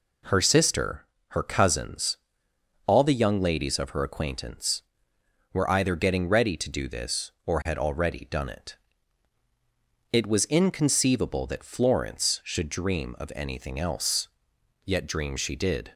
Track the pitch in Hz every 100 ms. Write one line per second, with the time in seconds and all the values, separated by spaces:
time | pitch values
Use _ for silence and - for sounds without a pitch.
0 | _ _ - 95 - 147 165 - 52 -
1 | _ _ _ 85 - - 98 71 57 -
2 | - - _ _ _ _ _ _ - 107
3 | 147 127 107 101 90 80 69 - 71 73
4 | 69 - 76 65 57 - - - _ _
5 | _ _ _ _ _ 95 87 95 95 85
6 | 95 92 87 107 113 78 78 71 65 60
7 | 60 - - _ - 80 85 78 76 73
8 | 85 - - 76 67 50 - - _ _
9 | _ _ _ _ _ _ _ _ _ _
10 | _ 117 101 107 - 151 185 - 147 -
11 | 135 127 78 67 65 67 - - 123 101
12 | 55 - - - - - 76 - 92 90
13 | 62 58 - - 71 64 67 65 87 62
14 | - - - _ _ _ _ _ - 90
15 | 78 82 73 67 - 67 95 67 57